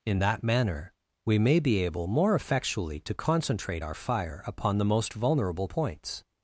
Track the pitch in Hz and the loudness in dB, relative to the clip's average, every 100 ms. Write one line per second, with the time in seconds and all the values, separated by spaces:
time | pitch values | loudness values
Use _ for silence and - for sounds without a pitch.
0 | - 98 98 110 113 120 113 76 87 _ | 0 2 2 0 0 0 0 -2 -10 _
1 | _ _ - 107 113 165 143 101 90 82 | _ _ 2 4 6 4 4 2 0 -2
2 | 87 120 202 196 - 135 - - 82 76 | -2 2 4 2 0 -2 -2 -4 -4 -6
3 | - 107 - 165 - 110 - 85 78 76 | -6 -4 0 0 0 -2 -2 -4 -6 -6
4 | - 117 85 78 - - 104 101 104 107 | -2 -2 -2 -8 -10 -2 0 2 4 2
5 | 110 104 120 151 95 85 95 - 139 76 | 0 -2 0 2 0 -2 -4 -2 -4 -4
6 | - - _ _ | -12 -14 _ _